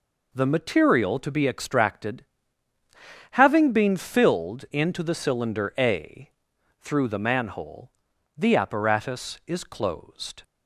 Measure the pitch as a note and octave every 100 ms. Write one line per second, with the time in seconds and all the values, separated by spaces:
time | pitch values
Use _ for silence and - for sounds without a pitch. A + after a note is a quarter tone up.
0 | _ _ _ B2 C3 D#3+ - D#4+ D#4 D3+
1 | F#2+ C3 - D3 C3+ - - C3 G#2+ -
2 | G#2+ - _ _ _ _ _ _ _ _
3 | - - - - C#4 D#4+ D4+ A3+ G#3 F#3+
4 | - B3 G#3+ G2 E2+ B2 - D3 E3 F#3
5 | E3 D#3+ - B2 A#2 G#2 G2+ - B2+ F2+
6 | - - - _ _ _ _ _ - D3
7 | B2+ G2+ A2 B2+ A2 - D2+ D#2 B2 _
8 | _ _ _ - A3 F3 G2 G#2+ G#2+ G#2+
9 | C3+ B2+ - - - F3 - - G2+ D#2+
10 | - _ - - _ _